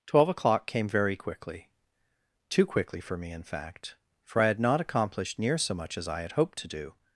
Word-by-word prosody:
Twelve 150 0 +7
o'clock 145 -12 +2
came 115 -3 -1
very 100 -1 +2
quickly - - -11 0.8
too - - +6
quickly 80 - -2
for 90 0 -7
me, 85 -1 -9
in 85 -1 -11
fact; - - -10 0.3
for 115 - +1
I 110 - +7
had 110 -1 +2
not 120 +7 +4
accomplished 110 - -2
near 120 +9 +2
so 155 -10 +1
much 80 -4 -7
as 85 - -6
I 80 +1 -4
had 85 - -9
hoped 155 +2 +1
to - - -8
do. 75 -2 -10
105 Hz, 210 wpm, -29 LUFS, 85-120 Hz, 0.8 s, Twelve